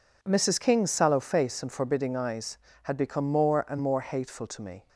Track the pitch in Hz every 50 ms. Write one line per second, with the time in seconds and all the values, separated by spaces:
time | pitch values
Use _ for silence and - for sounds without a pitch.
0 | _ _ _ _ _ 190 190 196 - 202 180 - - 262 233 233 208 - - -
1 | 175 151 147 135 - - - 170 139 123 - - - 127 - - 135 123 147 131
2 | 139 127 127 127 123 120 110 113 110 - - _ _ _ - _ _ - 143 135
3 | 139 - - 151 139 143 147 151 151 151 151 151 - - 147 143 139 135 135 131
4 | 127 - - 135 127 - - - 117 - - - 107 95 90 98 _ _ _